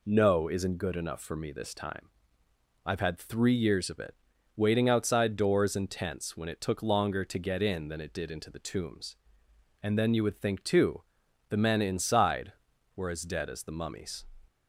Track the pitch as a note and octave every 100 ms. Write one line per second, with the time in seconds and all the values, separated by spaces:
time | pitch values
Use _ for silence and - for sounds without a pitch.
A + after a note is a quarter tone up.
0 | G2+ G#2+ G#2+ F2 D#2+ F2+ F#2 F2 F#2+ F2
1 | E2 C2 - D#2 D#2 C#2 - - D2+ -
2 | - _ _ _ _ _ _ _ - G2
3 | F#2 F2 - A2+ A#2+ B2 A2 F#2+ E2+ E2
4 | - _ _ _ _ - G#2+ A#2 B2 A#2+
5 | - A#2+ A2+ G#2 G2+ G2+ G2+ G2+ G2 -
6 | F2+ C#2 - - E2 D#2+ - A2+ A2 G2+
7 | G2+ F#2+ F#2 G2 F#2 F#2 G#2+ F2 D2+ D#2
8 | D#2 - D#2+ D#2+ - - - G2 E2 -
9 | - - _ _ _ _ _ _ G#2 G#2
10 | A2+ A2+ G#2 - G#2 F#2+ - A#2 F#2 -
11 | _ _ _ _ _ G#2 A2+ A2 G2+ F#2
12 | - A#2 F#2 C2+ B1+ - _ _ _ -
13 | F2+ E2+ F2 E2+ D2 B1+ - D#2+ D#2+ A1
14 | - - - - - _